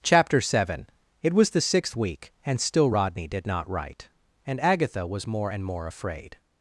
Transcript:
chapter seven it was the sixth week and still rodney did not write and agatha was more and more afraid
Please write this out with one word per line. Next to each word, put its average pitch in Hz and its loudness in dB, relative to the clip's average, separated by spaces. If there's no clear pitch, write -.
chapter 165 6
seven 95 -2
it 165 2
was 202 6
the 170 0
sixth - -2
week 104 -6
and 131 -2
still 151 2
rodney 95 0
did 98 -6
not 87 -4
write 78 -8
and 131 -4
agatha 156 0
was 95 -6
more 107 -4
and 98 -6
more 85 -6
afraid 80 -10